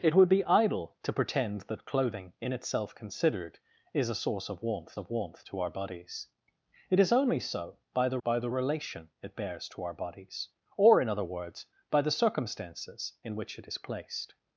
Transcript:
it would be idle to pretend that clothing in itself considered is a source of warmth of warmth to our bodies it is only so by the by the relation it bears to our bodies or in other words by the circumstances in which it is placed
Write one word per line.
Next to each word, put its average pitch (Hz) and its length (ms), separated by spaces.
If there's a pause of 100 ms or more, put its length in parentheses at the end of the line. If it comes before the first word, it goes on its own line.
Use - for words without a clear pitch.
it 156 140
would 180 140
be 196 160
idle 170 580
to - 100
pretend 113 480
that - 240
clothing 107 560
in 127 120
itself 113 420
considered 101 640 (340)
is 127 160
a 113 60
source 104 340
of 98 140
warmth 101 340
of - 140
warmth 104 340
to 98 140
our 90 100
bodies 90 600 (600)
it 180 120
is 165 100
only 240 300
so 87 380 (140)
by 127 140
the 127 160
by 120 140
the 120 120
relation 127 600 (100)
it - 140
bears 90 360
to - 120
our 87 120
bodies 90 560 (260)
or 208 260
in 120 60
other 101 160
words 87 420 (240)
by 147 100
the 143 120
circumstances - 1000 (100)
in 110 100
which 104 240
it - 80
is - 100
placed - 600 (200)